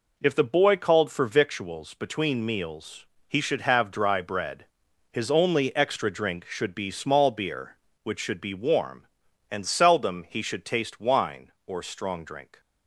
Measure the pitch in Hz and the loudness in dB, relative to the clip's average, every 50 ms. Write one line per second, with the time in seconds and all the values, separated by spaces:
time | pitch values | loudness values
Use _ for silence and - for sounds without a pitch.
0 | _ _ _ _ - 143 - - 147 113 - 170 190 202 202 180 - - 165 160 | _ _ _ _ 0 2 2 2 0 2 4 4 6 6 4 4 4 4 6 6
1 | 156 - - - 135 110 101 147 143 - - - 101 87 82 80 76 - - _ | 4 2 0 -2 -2 4 6 4 4 4 0 -10 -8 -8 -8 -10 -12 -16 -10 _
2 | 117 - - - 156 151 135 120 110 113 113 101 87 82 78 78 - - - - | -10 -8 -4 -4 -2 -2 -2 -2 -2 -2 -2 -4 -4 -6 -8 -12 -14 -18 -20 -20
3 | - _ _ _ _ _ - 147 143 - 147 123 - 135 127 120 113 101 92 110 | -20 _ _ _ _ _ -4 -4 -2 -2 -4 -2 2 4 4 4 2 0 -2 0
4 | 104 101 101 95 87 82 95 92 82 73 67 - - _ _ _ _ _ _ _ | 0 2 2 0 -2 -4 -4 -4 -4 -6 -10 -12 -18 _ _ _ _ _ _ _
5 | _ _ _ 120 117 113 143 160 180 185 170 147 135 123 - 147 143 - - - | _ _ _ -6 -2 2 2 4 4 4 2 2 0 0 0 0 0 0 -2 -4
6 | - 131 90 - 107 98 87 87 - - - - 117 101 87 - 101 95 90 - | -4 -4 -2 -2 -4 -4 -4 -6 -10 -12 -6 -6 -6 -6 -4 -8 -8 -8 -8 -8
7 | - 139 139 143 143 135 113 110 101 85 71 64 67 - - _ _ _ _ _ | -2 2 4 4 4 4 2 -2 -6 -6 -6 -8 -12 -14 -18 _ _ _ _ _
8 | _ 110 104 - - - 107 85 - 101 98 92 110 147 165 120 78 65 65 64 | _ -6 -6 -6 -4 -6 -6 -6 -6 -8 -8 -4 0 2 2 2 0 -4 -10 -18
9 | _ _ _ _ _ _ _ _ _ _ 104 104 92 - - - 175 175 175 151 | _ _ _ _ _ _ _ _ _ _ -10 -8 -6 -6 2 6 6 6 6 6
10 | 113 98 90 87 82 _ - 113 104 - - 95 _ - 127 117 110 - - _ | 2 -2 -4 -4 -12 _ -8 -8 -6 -6 -6 -8 _ -4 -4 -4 -4 -6 -10 _
11 | 107 117 135 123 98 78 69 64 65 _ _ _ _ - 95 87 85 - - - | 0 2 2 2 2 0 -6 -16 -20 _ _ _ _ -8 -8 -8 -8 -10 -12 -6
12 | 104 95 90 85 80 - 80 71 64 _ - _ _ _ _ _ _ | -6 -6 -6 -6 -8 -12 -14 -16 -16 _ -20 _ _ _ _ _ _